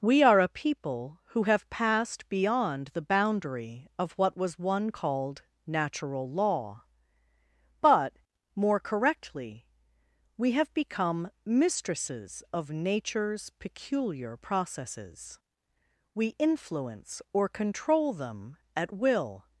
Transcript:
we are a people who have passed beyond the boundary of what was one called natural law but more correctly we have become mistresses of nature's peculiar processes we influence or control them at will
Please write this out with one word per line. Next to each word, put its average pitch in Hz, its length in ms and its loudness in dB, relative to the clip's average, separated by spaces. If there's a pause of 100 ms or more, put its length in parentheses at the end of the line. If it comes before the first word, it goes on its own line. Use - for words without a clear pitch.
we 269 200 6
are 220 160 10
a 185 80 6
people 147 800 -4
who 226 160 0
have 214 260 2
passed 226 580 -2
beyond 190 680 0
the 165 100 -4
boundary 147 840 -2 (120)
of 175 140 -2
what 190 220 2
was 180 220 -4
one 196 320 -2
called 139 540 -4 (240)
natural 147 600 -4
law 135 580 -2 (960)
but 196 320 6 (420)
more 208 240 4
correctly 165 880 -2 (680)
we 240 160 2
have 294 200 2
become 175 560 -2 (160)
mistresses 185 960 0 (100)
of 151 200 -4
nature's 208 880 -2
peculiar 151 760 -4
processes 123 1000 -6 (760)
we 220 240 0
influence 151 840 -2 (100)
or 202 160 2
control 294 640 0
them 123 460 -8 (180)
at 170 160 -2
will 185 540 0 (160)